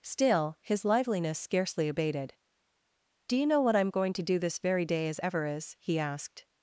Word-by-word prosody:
Still, 160 - +2
his 210 -2 -1
liveliness 210 -8 +1
scarcely 185 -4 0
abated. 150 -3 -2 0.9
"Do 250 - +1
you 280 - +2
know 300 -1 +4
what 230 -4 +4
I'm 195 -1 +4
going 190 0 0
to 185 - -4
do 180 +1 +1
this 170 -2 -1
very 185 -2 +1
day 160 -1 -1
as 155 - -4
ever 175 -4 -1
is?" 150 +1 -5
he 165 -3 -1
asked. 145 -1 -5
175 Hz, 190 wpm, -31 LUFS, 155-195 Hz, 0.9 s, know